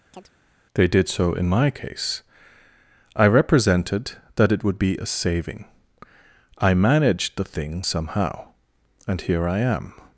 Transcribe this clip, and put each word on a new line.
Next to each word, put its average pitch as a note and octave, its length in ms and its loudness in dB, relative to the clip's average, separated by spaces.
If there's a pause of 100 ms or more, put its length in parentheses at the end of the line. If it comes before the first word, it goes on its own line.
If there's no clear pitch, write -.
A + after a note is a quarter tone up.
(760)
They F#2 120 4
did F#2 220 2
so F2 240 0
in F2 160 -2
my B2 220 2
case. - 520 -10 (920)
I G#2+ 120 4
represented G2+ 880 2 (220)
that G#2+ 160 4
it G#2 120 0
would G2+ 160 -2
be F#2+ 200 0
a - 80 -8
saving. - 600 -4 (920)
I F#2+ 160 4
managed A2 640 2
the G2 60 -4
thing D#2+ 400 -8
somehow, E2 680 -6 (580)
and F#2 140 -4
here E2+ 260 0
I F2+ 120 -2
am. G#2+ 340 -4 (240)